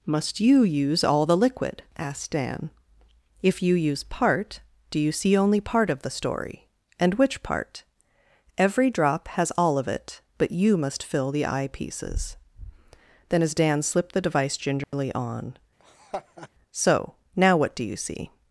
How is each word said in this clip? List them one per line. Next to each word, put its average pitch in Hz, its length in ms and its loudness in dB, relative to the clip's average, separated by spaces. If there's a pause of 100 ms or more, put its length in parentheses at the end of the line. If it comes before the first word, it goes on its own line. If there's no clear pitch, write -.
"Must - 340 -4
you 254 240 6
use 151 400 2
all 147 240 2
the 170 100 6
liquid?" 226 460 0 (120)
asked 143 360 -10
Dan. 147 400 -6 (720)
"If 185 180 2
you 180 140 2
use 151 280 -2
part, - 580 -2 (280)
do 156 100 -2
you 151 120 2
see 196 260 2
only 202 240 4
part 220 280 0
of 135 120 -4
the - 80 -8
story? - 580 -8 (320)
And 180 160 2
which 269 280 2
part?" - 400 -8 (760)
"Every 196 320 4
drop 160 400 0
has - 220 -2
all 165 260 2
of 131 100 -2
it, - 340 -8 (160)
but - 140 0
you 190 260 2
must 139 260 -4
fill 135 280 -2
the 147 140 -2
eye 139 220 -2
pieces." - 720 -8 (880)
Then 170 140 2
as 156 120 0
Dan 151 280 2
slipped 175 320 -2
the 190 80 0
device 143 340 -2
gingerly 139 580 -4
on, 120 440 -6 (1160)
"So! - 420 0 (220)
Now 185 200 6
what 147 200 0
do 127 80 -4
you 101 120 -6
see?" - 360 -10 (180)